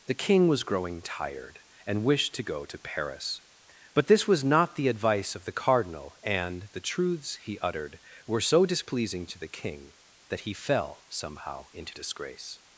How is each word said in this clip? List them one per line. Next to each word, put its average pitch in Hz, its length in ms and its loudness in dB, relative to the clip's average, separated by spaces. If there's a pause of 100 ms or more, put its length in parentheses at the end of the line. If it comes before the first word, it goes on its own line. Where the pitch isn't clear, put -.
The 131 80 -2
king 185 340 6
was 143 160 4
growing 90 380 -2
tired, 71 600 -8 (240)
and 104 180 0
wished 135 320 2
to - 80 -4
go 76 220 -6
to - 120 -12
Paris; - 640 -6 (520)
but 147 140 2
this 208 200 8
was 175 160 4
not 156 320 4
the 139 120 0
advice 107 480 2
of 95 100 -12
the 101 60 -6
cardinal, 87 720 0
and 90 500 -2
"the - 60 -10
truths 175 560 -2
he - 240 -8
uttered 80 400 -4 (260)
were 107 160 0
so 170 240 6
displeasing 117 600 -4
to - 120 -14
the 80 80 -10
king 71 460 -10 (360)
that - 120 -4
he 104 120 -6
fell 92 560 -2
somehow 71 640 -8
into 82 220 -12
disgrace. - 680 -10 (160)